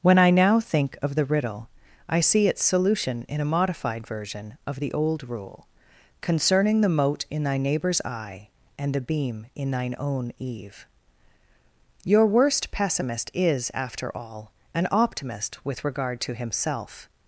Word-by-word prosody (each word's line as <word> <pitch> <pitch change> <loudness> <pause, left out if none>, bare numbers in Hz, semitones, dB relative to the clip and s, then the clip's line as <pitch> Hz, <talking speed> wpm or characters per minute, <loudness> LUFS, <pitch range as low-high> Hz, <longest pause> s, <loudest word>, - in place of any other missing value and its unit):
When 185 +1 +8
I 180 -1 +8
now 190 +5 +6
think 150 - -1
of 145 -1 -1
the 150 0 +1
riddle 120 -7 -2 0.4
I 165 +1 +2
see 210 +5 +6
its - - +1
solution 185 - +2
in 150 - -4
a 150 - -1
modified 160 -9 -1
version 105 0 -9
of 140 -2 -6
the 145 -1 -4
old 155 -4 -1
rule 110 -5 -10 0.5
concerning 190 +6 +3
the 200 -6 +3
mote 145 0 +1
in 150 0 -3
thy 140 -1 0
neighbor's 155 +6 +1
eye 105 -4 -9 0.3
and 140 0 -3
the 140 - -1
beam 125 -6 -4
in 135 -1 -3
thine 125 -1 -3
own 135 -4 -3
eve. 115 -6 -10 1.2
Your 215 +4 +6
worst 255 +7 +3
pessimist 130 - -1
is, 160 -9 +1
after 130 -1 -5
all, 110 -2 -12 0.2
an 170 +2 +1
optimist 135 - -1
with 135 -4 -5
regard 130 -4 -3
to 125 - -3
himself. 115 -3 -4
140 Hz, 155 wpm, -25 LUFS, 120-175 Hz, 1.2 s, When